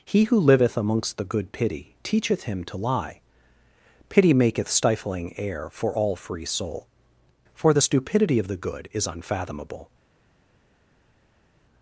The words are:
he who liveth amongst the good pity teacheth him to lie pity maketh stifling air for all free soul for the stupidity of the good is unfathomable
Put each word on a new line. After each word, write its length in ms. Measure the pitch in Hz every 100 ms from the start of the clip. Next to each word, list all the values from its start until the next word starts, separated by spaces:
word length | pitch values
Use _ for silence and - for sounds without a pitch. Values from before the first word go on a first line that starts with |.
he 220 | - 202
who 140 | 214 226
liveth 380 | 147 135 120 -
amongst 400 | 107 110 - -
the 60 |
good 280 | 95 110 95
pity 440 | - 113 71 - _
teacheth 400 | - 220 - 175
him 200 | - 95
to 120 | 87 95
lie 440 | 113 127 78 - _ _ _ _ _ _ _ _ _
pity 240 | - 185
maketh 360 | 131 117 - 101
stifling 640 | - 123 110 104 92 85 -
air 320 | 104 82 78
for 220 | - 113
all 220 | 110 107
free 300 | 90 - 87
soul 420 | 80 - 87 - _ _ _ _ _ _ _
for 200 | - 160
the 100 | 143
stupidity 600 | - 139 135 214 202 120
of 80 | 95
the 100 | 92
good 320 | 87 71 -
is 140 | 107 101
unfathomable 840 | 85 - 98 80 73 73 82 78 _ _ _ _ _ _ _ _ _ _ _ _ _ _ _ _ _ _ _